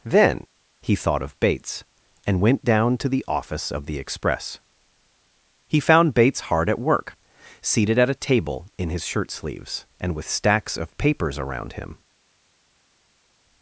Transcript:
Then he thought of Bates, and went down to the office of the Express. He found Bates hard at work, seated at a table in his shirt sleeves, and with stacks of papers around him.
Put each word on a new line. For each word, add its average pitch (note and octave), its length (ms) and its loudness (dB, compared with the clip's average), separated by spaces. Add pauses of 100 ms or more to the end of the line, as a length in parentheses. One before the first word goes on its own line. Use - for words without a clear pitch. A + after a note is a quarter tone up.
Then B2+ 420 4 (360)
he - 140 2
thought D2 260 0
of C#2+ 180 -10
Bates, E2+ 440 -2 (420)
and F#2+ 160 2
went A#2 220 2
down A#2 340 2
to C3+ 120 -4
the C3 180 -2
office - 440 -4
of C#2+ 140 -6
the D2+ 140 -6
Express. - 600 -4 (1080)
He D#3 120 2
found D#3+ 340 6
Bates B2 280 4
hard E2+ 280 0
at G#2+ 100 -2
work, C3 380 -2 (440)
seated A2 360 0
at B2 120 4
a C#3 60 -2
table E2+ 520 -2 (100)
in F2 120 -4
his E2 160 -4
shirt - 260 -4
sleeves, - 540 -10 (140)
and F2 160 -2
with D2+ 120 -8
stacks - 500 0
of - 200 -10
papers D#2+ 400 -2
around C2 360 -8
him. - 240 -12 (1600)